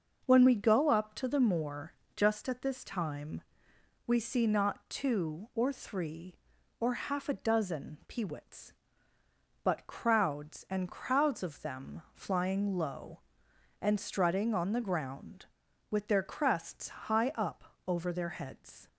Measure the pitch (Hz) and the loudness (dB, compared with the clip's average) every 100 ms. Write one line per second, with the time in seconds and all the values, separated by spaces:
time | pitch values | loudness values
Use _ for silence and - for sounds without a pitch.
0 | _ _ - 254 254 220 214 220 311 220 | _ _ 6 8 8 6 6 6 6 4
1 | 214 - 254 277 233 170 151 143 156 _ | 2 -6 -2 2 4 2 -2 -6 -10 _
2 | _ - 208 208 - 247 269 254 - 190 | _ 2 2 2 -6 -4 -4 -6 -8 -4
3 | 160 143 151 160 _ _ _ _ _ _ | -4 -4 -8 -10 _ _ _ _ _ _
4 | - 240 - 247 226 208 202 - _ - | 0 0 2 0 2 2 0 -2 _ -4
5 | 277 220 160 156 214 - 254 269 - 196 | 0 0 0 -4 -6 -2 -2 -2 -8 -4
6 | 160 160 180 - _ _ _ _ 240 240 | -4 -6 -12 -16 _ _ _ _ -2 -2
7 | - 285 - 226 - 226 190 170 165 156 | -4 -4 -2 -2 2 2 0 -4 -8 -14
8 | - - 202 131 _ - - _ _ _ | -10 -6 -4 -6 _ -20 -20 _ _ _
9 | _ _ _ _ _ _ 185 160 - - | _ _ _ _ _ _ -2 -2 -8 -4
10 | 233 220 175 143 151 - - 190 180 - | 2 2 2 -2 -8 -16 -6 -4 -4 -6
11 | - 262 302 240 175 - 147 131 139 151 | 0 2 2 0 -6 -6 -8 -8 -10 -12
12 | - - - 185 185 190 202 185 151 135 | -14 -16 -2 0 0 0 0 0 -2 -4
13 | - 160 _ _ _ _ _ _ 196 208 | -12 -16 _ _ _ _ _ _ 0 0
14 | - - 175 185 226 208 180 233 208 170 | -2 2 2 2 0 0 0 -2 0 -2
15 | 135 139 - 180 - _ _ _ _ 208 | -2 -10 -14 -18 -20 _ _ _ _ -2
16 | - 202 269 - 285 170 - - - - | 2 0 0 0 2 2 -4 -14 -14 -14
17 | - 220 247 - 180 - - _ - 175 | 0 2 2 0 -4 -4 -20 _ -4 -2
18 | 175 175 170 - 135 113 - - - | -2 -2 -4 -6 -10 -10 -20 -20 -20